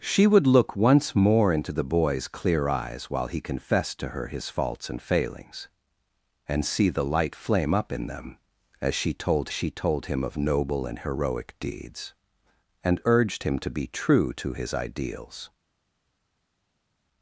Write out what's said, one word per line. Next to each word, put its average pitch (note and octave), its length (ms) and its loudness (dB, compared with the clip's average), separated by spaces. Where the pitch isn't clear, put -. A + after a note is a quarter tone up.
She - 220 4
would G3+ 220 6
look B2+ 280 6
once C3 380 4
more G2+ 400 6
into D2+ 180 -2
the D2+ 120 0
boy's C#2+ 440 0
clear D#2+ 400 0
eyes B1 440 -6
while B1+ 160 -2
he C#2+ 120 -6
confessed - 600 -2
to B1+ 100 -6
her B1+ 200 -6
his C2 200 -8
faults - 400 -4
and B1 100 -6
failings, - 720 -4
and D2 160 0
see G2+ 240 2
the C#2+ 160 -2
light D#2 300 0
flame F2 400 0
up G#2+ 160 -4
in A#1+ 160 -6
them C2+ 320 -12
as C2+ 140 -2
she - 180 -2
told D2+ 400 -2
she E2 180 -4
told D2+ 360 -2
him C2+ 180 -2
of B1+ 120 -6
noble C#2+ 520 -2
and A#1 100 -8
heroic C2+ 600 -4
deeds, - 560 -10
and F2+ 220 2
urged A#2 380 2
him C2+ 160 0
to - 100 -6
be C#2 160 -4
true D#2+ 480 2
to - 200 -6
his B1 200 -6
ideals. A#1+ 760 -8